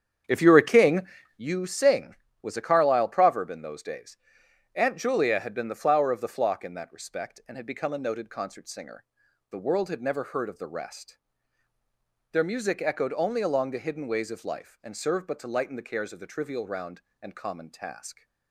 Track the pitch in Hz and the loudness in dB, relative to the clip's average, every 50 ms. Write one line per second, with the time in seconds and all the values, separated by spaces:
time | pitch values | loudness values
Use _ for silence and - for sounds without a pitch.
0 | _ _ _ _ _ - 127 - 165 165 165 151 151 - - 233 208 147 156 185 | _ _ _ _ _ -4 0 6 8 10 10 10 10 10 8 8 8 8 4 2
1 | 185 - - - _ _ _ - - 143 180 185 185 185 - - 269 277 233 117 | -2 -6 -20 -20 _ _ _ -10 -6 -4 -4 -4 -4 -6 -4 4 4 4 4 4
2 | 78 - 117 _ _ _ _ _ - 110 - 117 - - 165 165 151 143 131 123 | -2 -10 -20 _ _ _ _ _ -10 -8 -8 -6 0 4 4 6 6 6 4 4
3 | 113 107 - - 185 175 - 110 92 85 87 82 76 78 76 73 - 85 76 64 | 2 2 4 6 6 6 6 2 -6 -6 -8 -10 -10 -10 -10 -10 -8 -10 -10 -10
4 | - - - _ _ _ _ _ _ _ _ _ _ _ _ 175 226 262 226 165 | -12 -20 -20 _ _ _ _ _ _ _ _ _ _ _ _ 0 0 0 0 -2
5 | - 247 269 214 147 120 110 98 - 120 104 120 117 110 107 - - 151 147 151 | -2 0 2 4 4 4 2 0 0 -4 -6 -6 -6 -6 -8 0 2 4 4 4
6 | 143 135 123 107 120 113 - - 123 104 95 - - 92 90 87 82 _ - - | 4 2 0 -2 -4 -8 -2 0 0 0 0 -2 -8 -12 -10 -10 -12 _ -14 -18
7 | - - - 92 - - _ - _ - 123 131 117 123 127 - 160 147 147 143 | -18 -12 -8 -10 -10 -10 _ -20 _ -16 -16 -14 -10 -10 -8 -6 -6 -6 -6 -4
8 | 135 117 110 117 113 104 - 117 98 98 - 104 - - - 104 85 67 55 - | -4 -4 -4 -4 -8 -10 -8 -8 -8 -8 -8 -16 -18 -16 -14 -14 -14 -14 -18 -20
9 | _ _ _ _ _ _ _ _ _ _ - 98 92 131 170 196 190 170 170 120 | _ _ _ _ _ _ _ _ _ _ -14 -6 -2 -2 0 0 -2 -4 -6 -4
10 | 120 135 143 143 123 - - 139 120 104 92 _ 90 78 82 82 - - - - | -4 -4 -4 -4 -6 -6 -4 -4 -4 -4 -6 _ -12 -8 -8 -8 -8 -8 -12 -18
11 | - - _ _ _ _ _ _ _ _ _ _ _ _ _ _ _ _ _ _ | -20 -20 _ _ _ _ _ _ _ _ _ _ _ _ _ _ _ _ _ _
12 | _ _ _ _ _ _ - 160 160 175 226 254 214 202 175 - 160 156 - - | _ _ _ _ _ _ -2 -2 0 0 -4 -2 -2 -2 -2 0 -2 -4 -2 0
13 | 147 131 139 - 165 208 240 240 208 170 143 135 131 135 127 120 - 160 147 151 | -2 -2 0 -2 -2 -2 0 -2 -2 0 0 0 0 0 -4 -6 -6 -6 -6 -6
14 | 147 120 113 110 113 104 113 - - 95 78 - - - _ _ - 110 104 - | -4 -2 -2 -2 -2 -4 -8 -8 -6 -8 -8 -8 -10 -20 _ _ -16 -14 -14 -4
15 | - 147 175 190 185 - 151 - - 123 117 123 131 - 135 117 110 - 120 110 | -2 -2 -2 -2 -4 -6 -10 -8 -8 -4 -2 -2 -2 -2 -6 -12 -10 -6 -6 -6
16 | 104 98 107 87 98 - - - 147 135 135 123 107 95 98 92 90 87 90 - | -6 -6 -10 -16 -16 -10 -8 -8 -6 -4 -4 -6 -6 -6 -6 -8 -8 -10 -12 -16
17 | _ _ _ _ - 101 95 - - 104 92 85 82 80 - - 98 87 60 57 | _ _ _ _ -16 -16 -14 -8 -8 -8 -8 -8 -14 -18 -14 -12 -12 -12 -12 -12
18 | - - - _ _ _ _ _ _ _ | -16 -18 -18 _ _ _ _ _ _ _